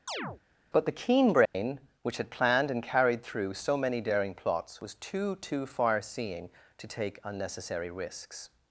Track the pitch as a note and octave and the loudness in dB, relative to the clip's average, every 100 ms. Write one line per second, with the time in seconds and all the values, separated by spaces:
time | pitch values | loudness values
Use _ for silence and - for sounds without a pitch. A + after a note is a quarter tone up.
0 | - - - - _ _ _ D#3+ D#3 - | -8 -8 -8 -10 _ _ _ 2 2 -4
1 | - B3+ B3+ D3 A2 F#2 A#2 C#3 - _ | 2 6 6 6 6 4 -4 -4 -14 _
2 | B2 A#2 A2+ - B2 B2 C#3+ A#2+ - C3 | -6 -4 -8 2 4 4 2 -2 0 4
3 | B2+ A#2 - A#2 F#2+ F#2+ - C#3+ C3 A#2+ | 4 2 -4 -2 -2 -2 -2 0 0 -2
4 | A2 G2+ G2 F#2 G#2 E2+ - - G#2+ - | 0 0 0 -2 -2 -2 -4 -14 -14 -12
5 | - F#3+ G3+ F#3 - C#3+ C3+ - A#2 G#2+ | -8 -4 -4 -4 -4 -4 -4 2 2 2
6 | - - A2 E2+ F2+ - _ - A2 - | -2 -6 -6 -6 -10 -18 _ -18 -12 -4
7 | G#2 - G#2 G2 F#2+ - - F2 F2 F2+ | -4 -4 -8 -6 -6 -6 -6 -6 -4 -6
8 | E2+ - - - - _ _ | -8 -8 -14 -16 -16 _ _